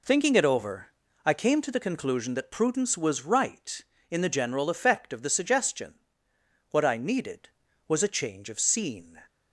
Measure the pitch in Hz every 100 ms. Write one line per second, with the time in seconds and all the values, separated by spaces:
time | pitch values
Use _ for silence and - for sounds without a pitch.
0 | - 285 294 233 147 127 104 98 - _
1 | _ _ - 147 226 202 277 254 196 165
2 | 139 127 117 123 - - 240 254 254 -
3 | 160 131 135 247 208 - - - _ _
4 | _ 170 180 139 120 131 147 165 254 226
5 | - 117 139 - 175 262 - - 80 _
6 | _ _ _ _ _ _ _ 151 147 117
7 | 143 262 - - - _ _ _ _ 160
8 | 202 - 120 95 101 107 - 226 185 101
9 | 82 82 - _ _